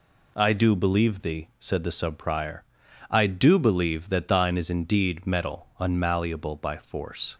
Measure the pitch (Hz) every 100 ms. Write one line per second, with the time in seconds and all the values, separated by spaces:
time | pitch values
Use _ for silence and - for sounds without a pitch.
0 | _ _ _ - 107 104 113 98 95 98
1 | 117 98 85 80 80 _ - 92 85 -
2 | 82 76 - 78 76 82 _ _ _ -
3 | - 110 104 92 135 190 123 90 87 80
4 | 82 92 - 95 90 87 82 87 82 104
5 | 95 85 92 90 82 73 - _ 92 87
6 | 87 87 85 80 78 76 78 76 - 78
7 | 69 - -